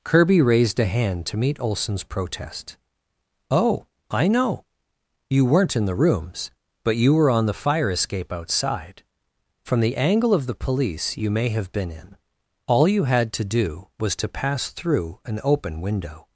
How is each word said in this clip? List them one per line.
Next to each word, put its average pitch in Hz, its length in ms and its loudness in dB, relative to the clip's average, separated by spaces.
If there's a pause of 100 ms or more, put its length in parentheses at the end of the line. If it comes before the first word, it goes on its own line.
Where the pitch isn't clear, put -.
Kirby 170 380 6
raised 120 380 4
a 113 60 2
hand 95 420 -2
to 104 100 -4
meet 135 220 -2
Olson's 107 440 -4
protest. - 760 -8 (720)
"Oh, 190 340 2 (240)
I 120 180 0
know. 233 380 -2 (640)
You 135 160 4
weren't 156 300 2
in 107 100 0
the 92 100 -2
rooms, 104 540 -2 (340)
but 113 140 0
you 123 160 4
were 156 160 4
on 113 160 2
the 104 80 0
fire 143 380 -2
escape 92 420 -4
outside. 87 680 -6 (600)
From 120 160 0
the 113 160 2
angle 214 380 2
of 143 140 0
the 117 80 -4
police 127 600 -4
you 107 120 -2
may 113 200 0
have 107 220 -4
been 92 200 -4
in. - 260 -16 (500)
All 127 200 4
you 208 160 2
had 123 300 2
to 107 120 -4
do 98 440 -2 (100)
was 107 180 -2
to - 100 -4
pass - 440 -6
through 98 540 -2
an 107 180 -6
open 98 380 -2
window." 92 540 -4